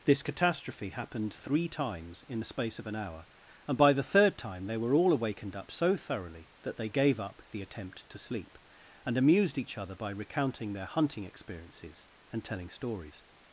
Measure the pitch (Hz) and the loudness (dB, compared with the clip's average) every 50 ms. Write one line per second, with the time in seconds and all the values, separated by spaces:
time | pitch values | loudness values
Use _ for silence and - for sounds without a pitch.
0 | _ - 139 - - - 139 - 175 175 170 - - - - - 107 95 - 127 | _ 6 4 4 4 -6 0 2 2 2 2 0 -8 -10 -10 -8 -8 -8 -6 -8
1 | 120 - - 117 107 104 - - - - 135 160 170 165 - - 139 120 95 85 | -10 -6 -4 -4 -4 -4 -4 -8 -4 0 0 0 0 -2 -4 -4 -4 -4 -4 -6
2 | 80 87 85 - - - 131 113 110 - - - 120 113 - - 107 107 104 110 | -10 -12 -14 -16 -12 -6 -6 -6 -6 -4 -4 -4 -4 -4 -4 -8 -8 -6 -6 -6
3 | 104 90 80 80 - - - - - - - - - - 139 117 143 143 139 135 | -6 -6 -8 -12 -14 -18 -20 -20 -20 -20 -20 -12 -4 -4 4 6 8 8 8 4
4 | 135 - - 196 208 202 - - - 110 92 92 95 101 113 113 117 120 135 156 | 0 6 6 8 8 8 4 0 -8 -8 -6 -6 -4 -4 -2 0 2 4 4 6
5 | 180 185 165 120 113 110 101 - - 101 92 98 95 - - - 170 180 196 165 | 6 6 4 4 2 -2 -2 -4 -8 -8 -8 -8 -10 -10 -4 2 2 2 2 2
6 | - - 139 104 90 85 80 82 85 - - - - 123 - - 113 110 101 139 | 0 -4 -4 -4 -4 -8 -12 -14 -18 -20 -20 -8 -8 -8 -6 -4 -6 -2 2 4
7 | 139 143 123 107 101 98 - - - - - 104 95 - - 117 98 92 - - | 4 4 4 2 -2 -8 -8 -14 -18 -10 -8 -8 -8 -8 -8 -10 -10 -10 -10 -14
8 | - - - - - - 123 107 - - - - - - - - - - - - | -16 -14 -14 -14 -8 -6 -6 -6 -6 -8 -18 -20 -20 -20 -20 -20 -20 -20 -20 -8
9 | - 127 117 127 131 143 170 202 208 151 - 139 113 - - - 98 90 95 - | -4 -2 2 6 6 8 8 8 6 4 0 -4 -6 -4 -6 -8 -8 -8 -8 -6
10 | 110 101 101 98 104 - - 147 139 135 123 - 117 104 101 98 95 95 - 160 | -6 -6 -4 -6 -8 -6 -2 -2 -2 -2 -2 -4 -6 -6 -6 -6 -8 -4 0 0
11 | 156 143 - 110 98 90 - - - - 92 82 80 82 - - - 80 76 - | 0 0 0 -8 -10 -10 -12 -16 -12 -12 -12 -12 -12 -16 -16 -16 -16 -16 -16 -18
12 | - - - - - - - 113 - - 113 92 87 85 - - - 120 113 95 | -20 -20 -20 -20 -16 -8 -8 -8 -6 -4 -6 -6 -6 -10 -10 -8 -6 -6 -6 -6
13 | 80 76 - - - - - - - - | -8 -12 -16 -20 -20 -20 -20 -20 -20 -20